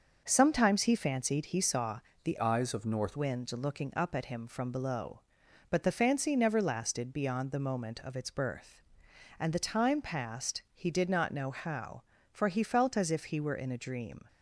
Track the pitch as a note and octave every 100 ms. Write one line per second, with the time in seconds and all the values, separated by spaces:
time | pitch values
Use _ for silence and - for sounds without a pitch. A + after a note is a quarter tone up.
0 | _ _ - - C#4+ D4 A3 G2+ - A#3
1 | D3+ C3 - C#3+ - F3+ - C3 A2+ G#2+
2 | _ _ - - A2+ A#2 B2+ G#2+ A2 A2
3 | G#2 C#3+ C#3+ B2 A#2+ A#2+ C#3 - C#3 -
4 | F3 C#3 - A#2+ A#2 - B2 B2+ C3 A#2+
5 | D#2+ - _ _ _ - - E3+ F#3 -
6 | A#3+ C#4 D#4 C#4 A3+ A3 F3+ A2+ A2+ -
7 | B2 D3 C#3 B2+ C3+ C#3+ C3+ C3 A2+ A#2
8 | C3 B2+ - - C3 - - - _ -
9 | - - - - D#3+ E3+ - - A#3+ D4
10 | - D#3 A#2 A#2 - - _ _ F3 D#3+
11 | F3+ F#3 D#3+ C#3+ C3+ C3 E3+ C#3 G#2 B2
12 | _ _ _ - G#3 F#3 A3 B3 C4 A3
13 | E3+ D#3+ - D3+ D3 C3+ C3 A#2+ - B2
14 | G#2+ - - _